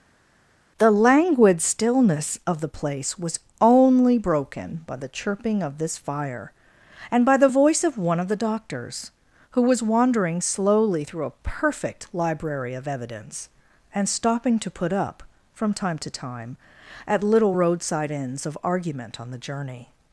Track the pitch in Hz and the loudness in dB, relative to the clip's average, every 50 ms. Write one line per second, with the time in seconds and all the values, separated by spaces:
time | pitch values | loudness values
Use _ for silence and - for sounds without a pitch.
0 | _ _ _ _ _ _ _ _ _ _ _ _ _ _ _ _ 220 226 208 202 | _ _ _ _ _ _ _ _ _ _ _ _ _ _ _ _ 4 6 6 6
1 | 220 247 269 294 339 370 311 247 226 196 185 165 - - - - 220 233 247 262 | 6 6 6 6 4 4 6 6 6 6 6 4 0 -4 -2 0 0 2 4 4
2 | 254 202 156 147 147 - - - _ - 180 151 160 147 - - - 147 143 135 | 4 4 4 2 -2 -8 -10 -6 _ -4 -4 -4 -6 -8 -8 -6 -6 -4 -4 -4
3 | 135 - - - 170 165 - - _ _ _ _ 214 226 247 262 262 262 254 254 | -6 -8 -8 -6 -6 -8 -8 -8 _ _ _ _ 6 6 8 8 8 6 6 6
4 | 247 247 247 240 208 185 160 147 135 - - - 92 90 - 165 160 - 131 131 | 4 4 2 2 2 0 0 0 0 -4 -10 -12 -10 -10 -12 -12 -10 -10 -10 -10
5 | 135 127 - - - 208 202 196 - 226 214 208 175 143 143 151 160 160 - - | -10 -12 -12 -8 -6 -6 -6 -4 -4 -4 -2 -2 -4 -6 -6 -6 -6 -6 -6 -8
6 | _ - 143 147 147 139 123 117 98 - _ _ _ _ _ _ _ _ - - | _ -8 -6 -6 -6 -6 -8 -10 -12 -16 _ _ _ _ _ _ _ _ -20 -20
7 | - - - 240 247 262 269 240 277 269 247 269 277 302 320 - - 339 269 220 | -8 0 2 2 4 4 6 6 6 4 6 6 4 4 4 2 0 -2 -2 0
8 | 175 170 170 170 180 185 214 202 240 214 220 214 _ - 156 123 117 107 - - | 0 0 0 0 0 -2 -2 -2 -2 -2 -2 -6 _ -10 -10 -10 -10 -10 -12 -14
9 | - - _ _ _ _ _ _ _ _ - 254 240 247 254 226 233 214 220 233 | -14 -16 _ _ _ _ _ _ _ _ 0 2 2 4 2 2 0 0 2 4
10 | 247 254 247 226 185 165 165 180 - - - - 190 202 208 214 220 214 180 156 | 4 4 2 2 0 0 -2 -4 -4 -4 -4 0 2 4 4 4 2 2 0 -2
11 | 147 - - 165 143 123 - _ _ - - - - 302 - - - 123 - _ | -4 -6 -6 -6 -6 -6 -8 _ _ -10 -6 -2 -2 -2 -2 -2 -6 -8 -8 _
12 | - - - 175 170 165 160 143 165 156 147 120 123 120 127 127 135 147 139 127 | -18 -10 -6 -4 -2 -2 -4 -4 -6 -6 -6 -6 -6 -8 -8 -8 -8 -8 -8 -8
13 | 120 113 117 104 104 - - - - _ _ _ _ _ _ _ _ _ - 202 | -8 -10 -12 -14 -14 -14 -14 -16 -16 _ _ _ _ _ _ _ _ _ -4 -4
14 | 196 196 - - - 226 226 233 - 254 233 214 - 185 _ - 185 160 190 202 | -2 -2 -4 -2 0 0 0 0 0 0 0 0 -2 -6 _ -6 -4 -2 -2 -2
15 | 165 98 - _ - - _ _ _ _ _ - 226 208 202 - 208 180 165 147 | -4 -4 -8 _ -20 -20 _ _ _ _ _ -4 -4 -4 -2 -2 -4 -4 -4 -6
16 | - 139 - - - 127 123 120 113 117 127 _ _ _ - - - - - - | -8 -12 -12 -12 -12 -12 -12 -12 -12 -14 -16 _ _ _ -20 -20 -20 -20 -20 -18
17 | - - 208 190 208 208 220 226 220 202 180 180 180 170 175 170 - - 180 151 | -4 -2 -2 0 2 2 4 4 4 4 2 2 2 2 2 -2 -4 -4 -4 -4
18 | 151 147 151 143 135 127 131 139 - 160 147 - - 175 180 185 175 170 143 131 | -4 -4 -4 -6 -6 -6 -8 -8 -8 -8 -8 -6 -4 -2 -2 -2 -4 -6 -8 -8
19 | 117 117 - - 117 123 127 120 - - 139 139 143 131 127 120 120 _ _ _ | -12 -12 -14 -14 -12 -12 -12 -12 -10 -10 -8 -8 -8 -10 -12 -14 -18 _ _ _
20 | _ _ | _ _